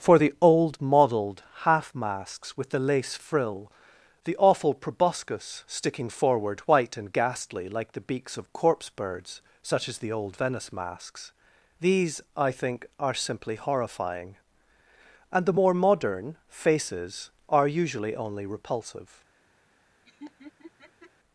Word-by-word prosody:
For 175 -2 +10
the 150 -3 +5
old 165 -3 +7
modelled 125 -9 +4 0.2
half 160 -1 +3
masks 100 -6 -7
with 135 -1 -7
the 145 - -1
lace 135 -1 0
frill, 105 - -3 0.5
the 170 - -2
awful 185 -8 +6
proboscis 175 +2 -2
sticking - - -4
forward 105 -2 0
white 130 -6 +4
and 100 -4 -10
ghastly 90 - -2
like 110 +2 -7
the 95 - -11
beaks 130 +1 -7
of - - -13
corpse 165 -1 +2
birds 90 -3 -9 0.2
such - - -1
as - - -7
the 110 - -7
old 100 -4 -6
Venice 130 -1 -4
masks 90 -2 -10 0.5
these 180 -3 +2
I 140 -3 +2
think 125 -2 -5
are - - -1
simply 110 - -4
horrifying. 100 -7 -4 1.0
And 185 +1 +1
the 195 0 +4
more 190 -1 +6
modern 160 - +2
"faces" 100 - -2 0.2
are 145 -1 +5
usually 140 -9 -2
only 100 -2 -7
repulsive. 105 +3 -8
130 Hz, 125 wpm, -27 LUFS, 105-155 Hz, 1.0 s, For